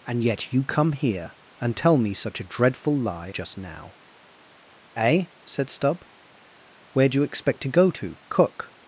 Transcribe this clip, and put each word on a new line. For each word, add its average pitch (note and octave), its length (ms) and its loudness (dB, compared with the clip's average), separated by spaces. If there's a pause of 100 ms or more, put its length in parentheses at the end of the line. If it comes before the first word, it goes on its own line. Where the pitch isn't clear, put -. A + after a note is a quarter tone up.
And A#2+ 160 -2
yet A2+ 280 -2
you C3 120 2
come D3+ 300 0
here, G2 420 -4 (240)
and A#2+ 180 -4
tell E3+ 200 4
me G#2+ 160 2
such - 260 -4
a - 40 -6
dreadful C3 540 0
lie F2+ 340 -4
just - 240 -4
now, F#2 440 -14 (920)
eh?" C3+ 320 2 (180)
said - 260 -4
Stubb. D3+ 340 -2 (880)
"Where C3+ 160 4
do C3 100 2
you C#3+ 60 2
expect - 380 -2
to C3+ 60 -4
go F3 240 4
to, E2+ 260 -8 (100)
cook?" - 460 0 (140)